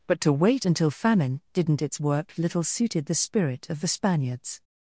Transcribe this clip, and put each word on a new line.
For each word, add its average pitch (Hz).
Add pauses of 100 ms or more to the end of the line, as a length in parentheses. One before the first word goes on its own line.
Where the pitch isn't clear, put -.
But 175
to 151
wait 196
until 165
famine 151 (120)
didn't 156
its -
work 147
little 170
suited 170
the 165
spirit 143
of 151
the 185
Spaniards. 139 (220)